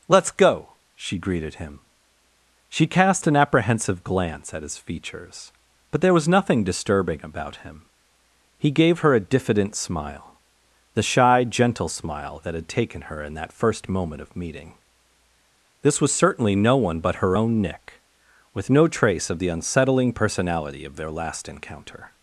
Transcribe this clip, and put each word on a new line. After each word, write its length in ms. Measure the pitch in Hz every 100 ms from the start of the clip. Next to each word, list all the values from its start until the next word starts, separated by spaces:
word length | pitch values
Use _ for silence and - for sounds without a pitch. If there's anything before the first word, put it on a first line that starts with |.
| -
"Let's 240 | 185 185
go!" 460 | - 185 90 - _ _
she 240 | _ - 95
greeted 360 | 95 87 78
him. 260 | - 82 69 _ _ _ _ _ _ _ _ _
She 180 | - 156
cast 400 | 175 190 185 170
an 80 |
apprehensive 680 | 143 143 135 110 113 - 90
glance 500 | - 95 87 71 -
at 100 | 80
his 140 | 73 -
features, 760 | - 82 - 85 87 - - _ _ _ _
but 120 | 151
there 120 | 185
was 140 | 175 151
nothing 360 | 190 185 139
disturbing 600 | 95 - - 98 87 78
about 340 | 76 76 73 -
him. 320 | - 76 _ _ _ _ _ _ _ _
He 140 | 151
gave 280 | 139 165 170
her 140 | 156
a 120 | 123
diffident 500 | 92 127 - 104 101
smile, 680 | - - 85 73 71 - _ _ _ _ _ _
the 100 | -
shy, 400 | - - 123 123
gentle 460 | 123 - 120 113 85
smile 520 | - 82 76 71 73
that 120 | 87
had 140 | 82 80
taken 340 | - 113 -
her 180 | - 78
in 120 | 76
that 200 | 78 82
first 360 | - 110 107 -
moment 320 | 95 87 73
of 140 | 73
meeting. 440 | 87 85 76 82 - _ _ _ _ _ _ _ _ _ _
This 200 | 147 -
was 120 | 143
certainly 420 | - 175 - 110
no 220 | 98 110 135
one 220 | 98 82
but 160 | 87
her 220 | - 95
own 260 | 95 113 113
Nick, 420 | 90 - - - _ _ _ _ _
with 180 | 101 101
no 160 | 139 165
trace 440 | - 117 82 -
of 80 | 85
the 100 | 90
unsettling 640 | 82 - 135 135 131 127
personality 720 | 113 107 - 90 85 73 69
of 120 | 73 71
their 140 | 78
last 360 | 78 80 - -
encounter. 640 | 69 - 76 - - - _